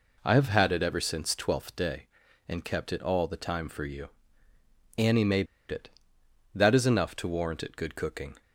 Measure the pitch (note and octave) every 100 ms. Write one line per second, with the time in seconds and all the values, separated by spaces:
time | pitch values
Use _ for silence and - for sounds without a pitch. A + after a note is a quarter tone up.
0 | _ _ - A#2+ C3+ G2+ F#2 F2 F2 E2
1 | - D#2+ D2+ - - E2+ - - F2 D2+
2 | - _ _ _ - E2+ - E2+ - E2+
3 | D2 F#2 E2 D#2+ - E2+ F#2+ - D2 C#2
4 | - _ _ _ _ - _ _ _ -
5 | A2+ A2+ G#2 G2 F#2+ _ - - - _
6 | _ _ _ _ _ G2 G#2 B2+ B2 A2
7 | E2 - F#2 E2+ E2 D#2+ - - D#2+ -
8 | D#2 - D2 - _